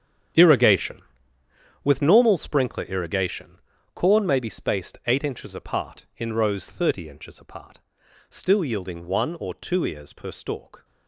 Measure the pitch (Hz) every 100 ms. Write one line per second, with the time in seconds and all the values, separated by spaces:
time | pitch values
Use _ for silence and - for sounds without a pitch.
0 | _ _ _ - 175 127 113 95 - -
1 | _ _ _ _ _ _ _ _ 143 135
2 | 143 214 240 190 - 143 127 - 87 95
3 | 85 95 92 - 87 87 _ _ _ -
4 | 180 214 190 135 120 - - 101 - -
5 | - 135 147 123 107 90 - 117 73 -
6 | _ _ 117 113 107 101 - - 175 98
7 | 78 73 - - 82 85 80 - _ _
8 | _ _ _ - - 208 147 107 92 85
9 | 87 95 127 175 95 - - 185 127 73
10 | 73 - 98 - - 76 - - _ _